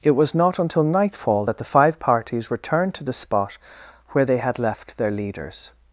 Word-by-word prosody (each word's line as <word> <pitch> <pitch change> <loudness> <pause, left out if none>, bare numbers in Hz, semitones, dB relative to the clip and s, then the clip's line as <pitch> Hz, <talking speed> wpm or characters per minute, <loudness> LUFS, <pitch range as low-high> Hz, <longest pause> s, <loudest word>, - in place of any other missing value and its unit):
It 150 - +6
was 150 +1 +3
not 175 +2 +3
until 165 -3 +1
nightfall 155 - +1
that 110 +1 -3
the - - -9
five 150 +3 +4
parties 115 -1 -1
returned 165 +9 -1
to 150 - -9
the 130 - -4
spot 100 -4 0 0.5
where 135 -1 +2
they 130 -2 +2
had 125 0 -3
left 110 -4 -5
their 105 - 0
leaders. 100 -1 -8
130 Hz, 190 wpm, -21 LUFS, 115-160 Hz, 0.5 s, It